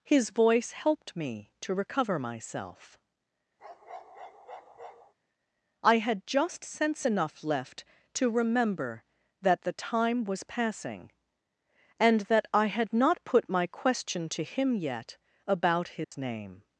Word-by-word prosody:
"His 265 -8 +4
voice 230 +1 +4
helped 310 -1 -1
me 120 -11 -7
to 190 - -3
recover 200 +1 -1
myself. 120 -4 -9 2.8
I 225 +2 +8
had 220 -4 -2
just 290 +6 0
sense 305 -1 -2
enough 190 - -1
left 145 -4 -4 0.3
to 255 -3 +2
remember 225 - 0 0.4
that 180 -3 +4
the 180 - -3
time 230 +1 0
was 195 -2 -5
passing, 225 -4 -5 0.9
and 225 -1 +6
that 215 +2 +3
I 210 +1 +5
had 220 +1 -2
not 275 +10 +4
put 235 -6 +3
my 180 -1 +1
question 185 - -2
to 160 - -3
him 265 +9 0
yet 135 - -5 0.3
about 175 -3 +1
his 160 -2 -9
name. 105 -7 -8
205 Hz, 120 wpm, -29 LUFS, 160-235 Hz, 2.8 s, I